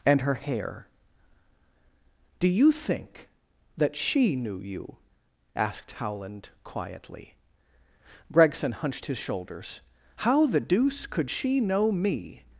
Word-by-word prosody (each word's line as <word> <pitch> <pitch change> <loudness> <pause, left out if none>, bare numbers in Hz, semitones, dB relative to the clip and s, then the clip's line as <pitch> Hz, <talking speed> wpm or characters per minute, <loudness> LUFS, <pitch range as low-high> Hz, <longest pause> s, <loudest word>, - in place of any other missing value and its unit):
And 145 -1 +6
her 140 +1 +1
hair" 135 -5 -6 1.5
"Do 180 - +4
you 240 +13 +7
think 310 0 -6 0.5
that - - +1
she 250 - +3
knew 115 -7 -4
you?" 95 0 -10 0.6
asked - - -3
Howland 105 -1 -8
quietly. - - -11 1.0
Gregson 165 -1 +6
hunched 145 -4 -5
his 135 -6 -4
shoulders. 90 -3 -7 0.4
"How 280 +7 +6
the 260 - +2
deuce 270 +10 +1
could - - -2
she 265 -1 +1
know 205 +1 +2
me?" 175 - -3
165 Hz, 115 wpm, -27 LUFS, -, 1.5 s, you